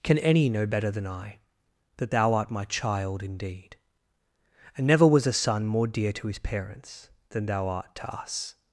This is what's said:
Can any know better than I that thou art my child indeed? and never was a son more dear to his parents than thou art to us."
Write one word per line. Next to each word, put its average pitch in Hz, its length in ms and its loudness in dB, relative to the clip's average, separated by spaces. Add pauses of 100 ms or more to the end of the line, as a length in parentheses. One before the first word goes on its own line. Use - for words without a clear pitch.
Can 156 140 4
any 156 320 4
know 107 160 0
better 107 240 -2
than 101 160 -6
I 95 320 -10 (600)
that 120 140 -4
thou 113 240 2
art 110 180 0
my 104 120 -4
child 98 580 -4
indeed? 95 540 -10 (1000)
and 135 100 0
never 156 180 8
was 147 220 6
a 123 60 0
son 107 320 0
more 110 240 0
dear 107 240 -2
to - 160 -6
his 101 100 -8
parents 104 720 -8 (220)
than 107 160 -4
thou 98 200 -2
art 92 300 -6
to - 180 -10
us." - 400 -10 (180)